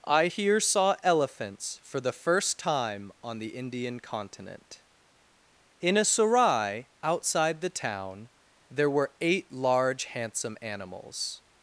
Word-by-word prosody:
I 155 Hz, +3 st, +5 dB
here 205 Hz, +4 st, +2 dB
saw 200 Hz, -2 st, +5 dB
elephants 135 Hz, -, 0 dB
for 135 Hz, -, -6 dB
the 125 Hz, -2 st, -2 dB
first 175 Hz, +9 st, +1 dB
time 110 Hz, -, -2 dB
on 115 Hz, -1 st, -9 dB
the 110 Hz, 0 st, -8 dB
Indian 125 Hz, 0 st, -7 dB
continent. 105 Hz, -4 st, -12 dB, 1.0 s
In 180 Hz, +4 st, +3 dB
a 215 Hz, -, +5 dB
serai 215 Hz, -, +4 dB, 0.2 s
outside 160 Hz, 0 st, +1 dB
the 185 Hz, -, -2 dB
town 100 Hz, -, -7 dB, 0.4 s
there 145 Hz, 0 st, +2 dB
were 140 Hz, -1 st, 0 dB
eight 175 Hz, +2 st, +1 dB
large 130 Hz, 0 st, +1 dB
handsome 115 Hz, -1 st, -5 dB
animals. 100 Hz, -5 st, -8 dB
130 Hz, 125 wpm, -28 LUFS, 115-175 Hz, 1.0 s, I